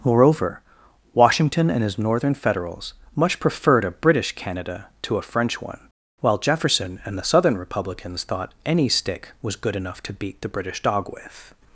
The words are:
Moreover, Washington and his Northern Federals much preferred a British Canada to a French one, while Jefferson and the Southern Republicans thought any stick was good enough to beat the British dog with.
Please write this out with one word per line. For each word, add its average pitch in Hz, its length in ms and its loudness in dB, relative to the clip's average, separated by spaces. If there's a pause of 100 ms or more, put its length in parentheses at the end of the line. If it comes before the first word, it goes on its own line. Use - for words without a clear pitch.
Moreover, 123 580 4 (520)
Washington 165 560 4
and 123 140 0
his 101 160 -4
Northern 117 340 0
Federals 90 640 -4 (200)
much 165 240 0
preferred 131 460 2
a 92 60 -2
British 151 400 2
Canada 90 560 -8 (160)
to 110 140 -2
a - 40 -4
French - 400 -4
one, - 180 -14 (420)
while 107 180 2
Jefferson 139 680 -2
and 101 140 -6
the - 40 -10
Southern 165 320 4
Republicans 90 680 -8
thought 92 300 -6 (120)
any 151 240 2
stick - 400 -4 (140)
was 107 120 -4
good 101 200 -4
enough 92 280 -8
to - 100 -10
beat 98 280 -10
the 104 80 -8
British 92 320 -8
dog 104 320 2
with. - 400 -20 (220)